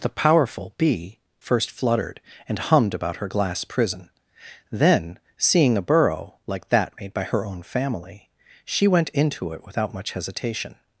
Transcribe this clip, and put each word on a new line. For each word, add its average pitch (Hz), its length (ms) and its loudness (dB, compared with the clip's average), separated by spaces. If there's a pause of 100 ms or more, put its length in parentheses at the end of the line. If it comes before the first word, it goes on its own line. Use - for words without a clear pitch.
The 120 80 -2
powerful 151 680 2
Bee 104 400 0 (220)
first - 280 0
fluttered 113 520 -2 (260)
and 110 100 -2
hummed 123 360 2
about 85 240 -4
her 101 100 -6
glass 95 400 -2
prison; 95 460 -4 (600)
then, 104 460 2 (200)
seeing 127 380 4
a 101 60 2
burrow 90 540 0 (100)
like 95 240 -6
that 104 300 2
made 98 160 -10
by 98 80 -2
her 104 200 -2
own 95 200 -6
family, 101 640 -6 (340)
she - 240 0
went 175 220 4
into 139 440 -2
it - 120 -12
without 107 260 -4
much 95 200 -8
hesitation. - 640 -8 (240)